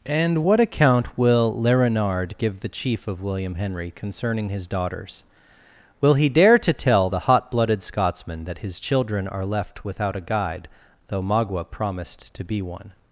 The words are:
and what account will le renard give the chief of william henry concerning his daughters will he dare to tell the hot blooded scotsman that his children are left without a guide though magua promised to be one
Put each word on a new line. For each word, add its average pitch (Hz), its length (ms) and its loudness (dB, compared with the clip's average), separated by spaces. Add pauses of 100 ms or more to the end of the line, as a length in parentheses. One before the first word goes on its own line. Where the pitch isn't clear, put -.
and 160 360 0
what 202 180 4
account 135 580 4
will 117 420 4
le 120 160 4
renard 104 640 2
give 101 220 -2
the 110 100 -6
chief - 360 -4
of 92 140 -6
william 95 360 -4
henry 90 340 -4
concerning 107 580 -4
his 98 180 -6
daughters 90 580 -6 (760)
will 143 140 6
he 143 160 2
dare 190 280 6
to 175 140 0
tell 101 380 2
the 90 180 -4
hot 127 240 2
blooded 110 320 0
scotsman 87 640 -4
that 85 160 -10
his 95 200 -8
children 107 480 -2
are 98 180 -6
left 104 380 -6
without 98 320 -4
a 95 60 -6
guide 87 460 -4 (400)
though 95 160 -4
magua 98 440 0
promised - 680 -8
to 98 80 -8
be 104 180 -4
one 90 300 -10 (200)